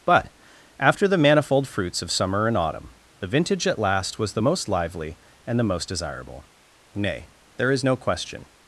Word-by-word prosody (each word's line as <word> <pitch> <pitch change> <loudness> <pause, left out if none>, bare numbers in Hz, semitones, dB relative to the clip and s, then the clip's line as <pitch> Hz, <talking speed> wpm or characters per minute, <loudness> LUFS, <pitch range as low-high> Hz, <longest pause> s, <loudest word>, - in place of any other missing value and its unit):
But, - - +5 0.5
after 200 - +5
the 195 0 +2
manifold 145 -2 +5
fruits 95 -7 -4
of 90 -2 -7
summer 100 +6 +1
and 115 -1 +1
autumn, - - -4 0.3
the - - -7
vintage 175 +7 +1
at 185 - 0
last 95 0 0
was 110 -2 -3
the 110 - -2
most 115 - +1
lively 85 -4 -4 0.3
and 120 0 -1
the 120 - +2
most 90 -7 -3
desirable; - - -8 0.5
nay, 100 -1 -4 0.3
there 125 - +2
is 135 -1 +1
no 130 -1 +2
question. - - -5
110 Hz, 180 wpm, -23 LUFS, 95-140 Hz, 0.5 s, But